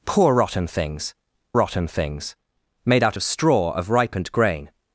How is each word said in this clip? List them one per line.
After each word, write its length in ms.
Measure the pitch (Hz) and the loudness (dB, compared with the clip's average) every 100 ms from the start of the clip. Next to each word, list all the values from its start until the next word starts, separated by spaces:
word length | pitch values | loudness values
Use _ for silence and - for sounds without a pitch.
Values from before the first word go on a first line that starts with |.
Poor 280 | - 202 170 | 0 4 4
rotten 340 | 123 101 98 87 | 4 2 -2 -4
things 460 | - 76 76 - _ _ _ _ | -4 -4 -6 -10 _ _ _ _
rotten 340 | 120 101 95 82 | 0 0 -2 -4
things, 480 | - 76 73 - - _ _ _ _ | -2 -4 -6 -12 -18 _ _ _ _
made 180 | 120 123 | 0 2
out 140 | 113 | 2
of 80 | 98 | -2
straw 480 | - - 160 120 85 | -6 0 2 2 2
of 180 | 85 90 | -2 0
ripened 420 | 120 120 95 87 | 0 0 -4 -4
grain. 400 | - 110 78 73 _ _ | 0 0 0 -10 _ _